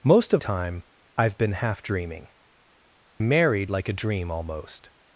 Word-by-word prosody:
Most 230 Hz, +1 st, +7 dB
of -, -, +6 dB
time 90 Hz, -3 st, -3 dB, 0.3 s
I've 115 Hz, -3 st, +2 dB
been 110 Hz, -3 st, +2 dB
half 105 Hz, +2 st, -2 dB
dreaming. 85 Hz, -5 st, -5 dB, 0.9 s
married 115 Hz, -, +4 dB
like 95 Hz, -1 st, -2 dB
a 110 Hz, -, -1 dB
dream 95 Hz, -4 st, -3 dB
almost. 80 Hz, -2 st, -7 dB
100 Hz, 140 wpm, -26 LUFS, 90-110 Hz, 0.9 s, Most